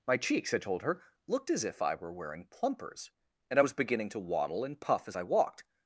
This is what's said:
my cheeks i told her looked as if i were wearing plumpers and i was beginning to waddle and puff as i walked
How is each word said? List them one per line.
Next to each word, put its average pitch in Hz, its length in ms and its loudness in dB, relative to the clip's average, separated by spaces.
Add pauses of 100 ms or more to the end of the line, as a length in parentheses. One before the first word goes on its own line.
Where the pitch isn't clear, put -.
my 127 100 4
cheeks - 360 0
i 117 40 2
told 95 260 -2
her 156 180 -2 (260)
looked 269 220 -2
as 269 140 2
if 95 180 -4
i 78 140 2
were 85 160 -10
wearing 82 380 -8
plumpers - 600 -6 (380)
and 127 100 6
i 143 40 8
was 143 120 4
beginning 110 380 0
to 113 80 -6
waddle 85 460 0
and 143 140 -8
puff - 300 0
as 92 80 -8
i 90 80 -4
walked 165 400 0 (220)